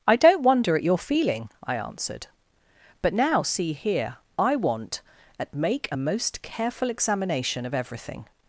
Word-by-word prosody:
"I 215 - +9
don't 325 +5 +8
wonder 250 -9 +5
at 155 - 0
your 180 +2 +4
feeling," 170 - -1 0.2
I - - -2
answered; - - -6 0.7
"but - - +2
now, 255 +9 +3
see 170 -4 -1
here, 205 +8 -2 0.2
I 270 - +3
want 110 - -2 0.4
at - - -7
make 220 - -1
a 140 - -3
most 155 - -2
careful 240 +2 -3
examination 190 - -1
of 125 - -6
everything. 125 -3 -7
195 Hz, 155 wpm, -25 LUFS, -, 0.7 s, I